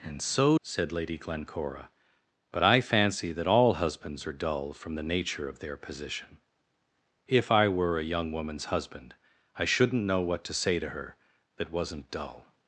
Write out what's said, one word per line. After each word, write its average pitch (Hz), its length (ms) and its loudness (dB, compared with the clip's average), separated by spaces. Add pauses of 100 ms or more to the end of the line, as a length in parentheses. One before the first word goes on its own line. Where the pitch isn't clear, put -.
"And 73 160 -10
so!" 147 420 4
said 82 320 -4
Lady 82 240 -4
Glencora. 76 720 -8 (640)
"But 85 100 2
I 117 160 8
fancy 101 540 2
that 82 140 -2
all 113 260 8
husbands 78 520 -2
are 80 60 -6
dull 73 400 -4
from 80 240 -8
the 78 80 -6
nature 80 460 -2
of 65 100 -12
their 73 160 -8
position. - 640 -10 (880)
If 127 240 2
I 107 160 6
were 87 320 2
a 80 100 -4
young 82 220 -2
woman's 78 340 -6
husband, 71 480 -4 (440)
I 85 80 0
shouldn't 120 400 2
know 95 160 2
what 87 240 -2
to - 80 -8
say 87 260 0
to 78 100 -4
her 71 280 -10 (400)
that 80 120 -4
wasn't 80 420 -6
dull." 71 360 -10 (200)